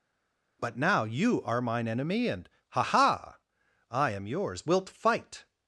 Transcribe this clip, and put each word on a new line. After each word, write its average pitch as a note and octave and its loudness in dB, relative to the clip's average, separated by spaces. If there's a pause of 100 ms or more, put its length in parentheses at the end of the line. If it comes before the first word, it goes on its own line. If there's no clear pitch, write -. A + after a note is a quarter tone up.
(600)
But - -6
now D#3 2
you D3 0
are A#2+ 0
mine A#2 -2
enemy, E3 -2
and G2 -6 (220)
ha! B2 0
ha! A3 2 (520)
I C3 0
am G2 -8
yours. A#2+ -6
Wilt F#3 2
fight - -2 (220)